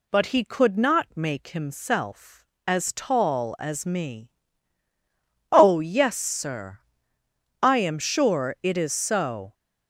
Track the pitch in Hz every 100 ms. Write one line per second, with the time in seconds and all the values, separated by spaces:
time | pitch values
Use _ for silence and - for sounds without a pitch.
0 | _ 202 196 254 220 - 247 190 254 320
1 | - - 160 139 - 170 147 - - 214
2 | 104 - - - _ _ - 180 - -
3 | - 254 185 131 117 - 147 151 180 180
4 | 156 110 113 _ _ _ _ _ _ _
5 | _ _ _ _ _ 311 202 170 160 214
6 | 269 - - - 151 120 98 98 _ _
7 | _ _ _ _ _ _ 254 262 175 156
8 | - - 269 160 127 - 180 180 151 -
9 | - 208 147 113 98 _ _ _